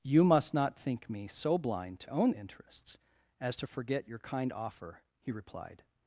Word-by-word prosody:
"You 150 +5 +8
must 160 -5 +7
not 140 -2 +1
think 120 -4 -4
me 100 -2 -7
so 155 - +1
blind 90 - -4
to - - -13
own 220 - +4
interests 100 - -10 0.4
as 125 -1 -1
to 140 - -5
forget 135 -1 -3
your 115 0 -10
kind 130 +2 -3
offer," 100 -7 -9 0.2
he - - -7
replied. 105 -6 -11
125 Hz, 180 wpm, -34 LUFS, 105-140 Hz, 0.4 s, You